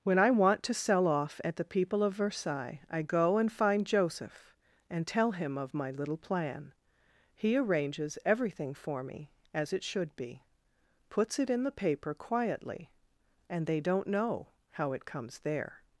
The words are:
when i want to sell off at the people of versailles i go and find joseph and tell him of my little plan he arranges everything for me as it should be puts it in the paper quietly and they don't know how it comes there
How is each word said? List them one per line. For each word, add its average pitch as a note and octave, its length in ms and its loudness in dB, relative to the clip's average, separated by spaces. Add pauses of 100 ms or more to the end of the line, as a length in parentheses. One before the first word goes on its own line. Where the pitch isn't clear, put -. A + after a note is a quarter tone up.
when F#3+ 140 4
i G#3 140 8
want G3+ 320 6
to B3 100 -4
sell F#3 340 4
off D3 360 2
at E3 140 -4
the E3+ 60 -4
people F#3+ 400 0
of G3+ 120 0
versailles D#3 760 -4
i D#3+ 140 -2
go E3+ 340 4
and A3 140 2
find G#3 340 2
joseph - 680 0 (340)
and E3 160 -2
tell A3+ 260 2
him D#3+ 260 -4
of C3+ 180 -6
my C3+ 160 -2
little C#3+ 260 -4
plan D3 560 -4 (600)
he A3 200 0
arranges D#3 720 0
everything F#3+ 480 0
for C#3 300 -6
me - 280 -12 (220)
as D3+ 200 -2
it - 100 -4
should F3+ 320 -4
be B2+ 280 -12 (680)
puts - 280 0
it C4+ 120 0
in B3 140 0
the C#4 80 -2
paper D3+ 440 -2
quietly G#3 760 -4 (560)
and E3 200 -2
they D#3+ 120 2
don't F3+ 280 0
know G3+ 400 -2 (240)
how C#3+ 220 -2
it - 120 -8
comes A#2 340 -10
there - 440 -6 (160)